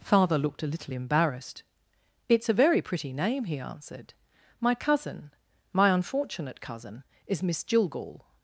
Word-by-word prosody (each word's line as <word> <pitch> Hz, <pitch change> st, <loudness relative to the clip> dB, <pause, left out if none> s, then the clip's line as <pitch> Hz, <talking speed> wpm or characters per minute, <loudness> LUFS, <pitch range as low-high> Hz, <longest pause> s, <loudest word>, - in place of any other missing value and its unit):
Father 185 Hz, -6 st, +4 dB
looked 150 Hz, +1 st, -3 dB
a -, -, -1 dB
little 145 Hz, -2 st, -6 dB
embarrassed 130 Hz, +1 st, -1 dB, 0.7 s
"It's 230 Hz, -1 st, +4 dB
a 225 Hz, -, +4 dB
very 330 Hz, -, +5 dB
pretty 150 Hz, -7 st, -5 dB
name," 220 Hz, -, -1 dB
he 155 Hz, -8 st, -4 dB
answered. 140 Hz, +3 st, -12 dB, 0.5 s
"My 240 Hz, +1 st, +3 dB
cousin, 290 Hz, -, -2 dB, 0.4 s
my 195 Hz, +1 st, +6 dB
unfortunate 180 Hz, -, -2 dB
cousin, 115 Hz, +1 st, -12 dB, 0.2 s
is 195 Hz, -3 st, -3 dB
Miss 175 Hz, -3 st, -1 dB
Jillgall." 230 Hz, -6 st, -1 dB
175 Hz, 140 wpm, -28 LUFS, 145-230 Hz, 0.7 s, my